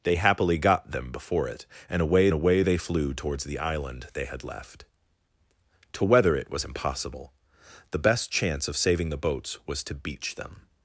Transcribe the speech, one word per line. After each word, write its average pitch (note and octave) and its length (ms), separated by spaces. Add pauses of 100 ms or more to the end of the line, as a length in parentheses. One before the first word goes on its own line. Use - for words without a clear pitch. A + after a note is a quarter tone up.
They F2 120
happily F#2 420
got F2 340
them B1+ 200
before C#2+ 360
it, A1+ 180 (240)
and F2 120
away F#2 320
away F2+ 280
they F2+ 160
flew D#2+ 400
towards C#2+ 300
the D2 140
island C#2 560
they C2+ 120
had B1+ 180
left. - 400 (1080)
To - 100
weather G2 320
it B1+ 140
was C#2 140
impossible. - 680 (580)
The F2 80
best A2 320
chance D2+ 380
of D2 80
saving E2 340
the D2 60
boats C#2+ 500
was C#2+ 180
to - 100
beach - 420
them. - 320 (160)